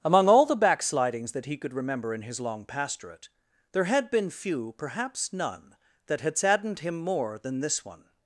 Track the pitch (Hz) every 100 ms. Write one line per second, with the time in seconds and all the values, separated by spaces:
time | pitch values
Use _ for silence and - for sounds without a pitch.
0 | 160 185 190 240 302 254 202 160 - 143
1 | 127 117 117 139 131 147 143 127 131 131
2 | 113 110 107 117 120 110 98 139 143 -
3 | 90 82 - _ _ _ _ 185 180 269
4 | 233 226 190 - 202 147 113 - 147 147
5 | 262 - - 185 147 90 - _ _ _
6 | - 147 156 156 196 208 214 190 165 170
7 | 170 180 110 107 131 131 147 - - 82
8 | _ _